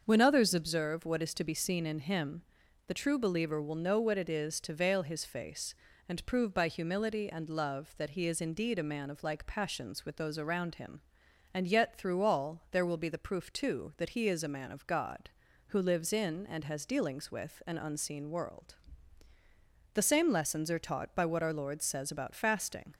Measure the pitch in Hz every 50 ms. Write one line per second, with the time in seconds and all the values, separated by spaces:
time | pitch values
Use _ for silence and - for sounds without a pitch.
0 | _ - 220 214 233 277 285 277 226 180 185 170 156 165 165 165 156 151 156 165
1 | - 165 160 160 165 156 - - 170 151 156 - - - 180 170 165 156 156 156
2 | 131 156 202 180 151 143 156 170 - _ _ _ _ _ _ _ _ - - -
3 | - 285 294 277 240 190 180 165 165 151 156 151 147 147 160 160 170 180 202 220
4 | 233 220 208 196 170 165 160 156 151 156 156 - - - 156 151 175 185 196 190
5 | 165 143 165 151 - - - 123 - 78 143 - - - - - - - - -
6 | _ - 175 170 - - 247 247 240 208 185 190 170 165 - - 165 165 185 202
7 | 220 220 214 214 208 196 - 165 160 156 160 156 151 143 139 135 151 - - -
8 | 156 143 143 185 175 170 165 160 170 165 160 196 220 240 233 185 156 147 147 143
9 | 143 139 147 - - 156 151 - - - - 214 202 170 - - 131 101 - -
10 | - - 147 - 160 156 151 160 151 156 170 175 175 170 - - 120 - - 147
11 | _ _ _ _ _ _ _ _ - _ - 185 185 175 202 226 240 - - -
12 | - 190 175 185 202 220 180 139 135 151 160 165 - - - 180 180 175 170 160
13 | 170 160 160 156 - - 202 175 - - _ - - 262 170 117 78 - - -
14 | 170 - - 233 226 208 180 160 160 147 143 135 131 - - 139 - - 175 156
15 | 120 64 65 - - - _ _ _ _ _ _ _ - - 202 185 180 175 165
16 | 165 - 214 220 214 170 156 175 202 208 165 160 147 147 156 151 - - 247 285
17 | 214 147 131 143 - - - 110 90 - - - - - 165 160 - 156 147 151
18 | - - 147 143 143 147 160 175 151 - 85 - - - - - - - - -
19 | - - - - - - - - _ - - - - _ _ - - _ _ 214
20 | 202 - 294 302 339 330 220 165 147 - - 156 156 165 170 160 - - 156 135
21 | - - - - 175 165 165 165 160 160 160 151 139 139 151 151 - - - 139
22 | 135 143 147 143 131 - - - - 220 220 202 - - - - - - 147